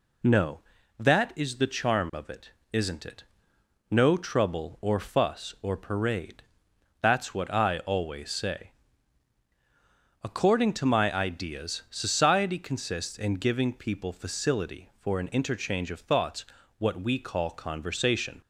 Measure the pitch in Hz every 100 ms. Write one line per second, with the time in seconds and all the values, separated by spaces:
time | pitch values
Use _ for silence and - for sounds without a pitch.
0 | _ _ 123 113 80 73 _ _ _ -
1 | 113 165 233 - 143 123 131 - 123 110
2 | 82 78 73 71 - _ _ 110 98 80
3 | - - - _ _ _ _ _ _ 110
4 | 135 180 - 127 101 82 80 - 101 101
5 | - 139 90 - - - 98 95 - 104
6 | 117 107 80 - _ _ _ _ _ _
7 | 110 127 - 98 90 104 104 87 - 95
8 | 82 71 - - 101 - - _ _ _
9 | _ _ _ _ _ _ _ _ _ _
10 | _ _ - - 185 226 233 - 131 113
11 | 104 95 95 85 87 71 85 - - -
12 | 104 - 151 190 202 175 - 131 - 85
13 | - - 104 95 120 120 127 123 - 98
14 | 92 - 98 - - 123 82 - - _
15 | 101 95 90 127 135 120 - 92 87 85
16 | - 139 78 - - - _ _ 107 90
17 | 107 131 - 90 82 - 80 80 85 -
18 | 123 110 - -